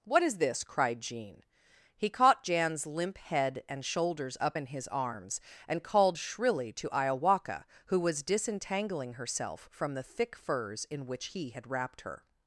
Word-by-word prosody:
"What 320 +11 +6
is 285 - +1
this?" - - +2
cried 120 -1 +1
Jean. 115 -4 -9 0.5
He 210 - 0
caught 260 +3 +8
Jan's 165 -3 +2
limp 170 +5 -3
head 135 -1 0
and 135 -1 -7
shoulders 160 -7 -1
up 150 - +1
in 150 -4 -3
his 135 -2 -7
arms, 120 -8 -3 0.3
and 160 +2 -2
called 195 -4 +6
shrilly 190 - 0
to - - -5
Iowaka, 140 +9 +2 0.2
who 185 - +3
was 170 -4 +1
disentangling 195 - -1
herself 120 -2 -4
from 145 -2 -3
the 130 -1 -5
thick 235 - -3
furs 105 +1 -3
in 145 -3 -8
which 125 0 -5
he 165 -10 -7
had 120 0 -13
wrapped 130 0 -4
her. - - -10
150 Hz, 170 wpm, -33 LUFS, 130-190 Hz, 0.5 s, caught